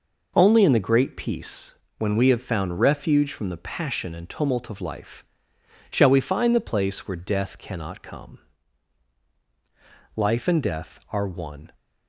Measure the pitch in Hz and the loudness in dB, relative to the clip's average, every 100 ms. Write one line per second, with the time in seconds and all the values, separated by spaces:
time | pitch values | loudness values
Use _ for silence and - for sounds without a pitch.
0 | _ _ _ 156 196 226 185 117 98 113 | _ _ _ 4 6 6 6 4 4 2
1 | 131 - - 78 - - - _ _ _ | 2 -4 -6 -6 -8 -14 -16 _ _ _
2 | 107 104 131 120 - 107 95 87 123 147 | -2 2 4 2 0 -2 -2 2 2 2
3 | - 147 143 - 98 87 - - 156 - | 0 0 0 -4 -6 -6 -10 -8 -6 -6
4 | 87 82 85 - 143 123 - 98 85 65 | -8 -8 -10 -4 -2 -2 -4 -8 -8 -8
5 | - - _ _ _ _ _ _ _ - | -14 -20 _ _ _ _ _ _ _ 2
6 | 139 135 - 202 240 233 - 107 98 - | 6 4 2 0 2 2 0 0 0 -4
7 | - 87 87 98 98 - - 87 80 - | -8 -8 -2 -2 -2 -10 -10 -8 -8 -12
8 | - 69 - - _ _ _ _ _ _ | -14 -16 -16 -20 _ _ _ _ _ _
9 | _ _ _ _ _ _ _ _ _ - | _ _ _ _ _ _ _ _ _ -20
10 | _ - 104 120 - 165 113 80 80 - | _ -2 0 0 0 0 0 -4 -10 -18
11 | _ 104 101 90 78 71 - _ _ _ | _ -4 -4 -6 -8 -10 -18 _ _ _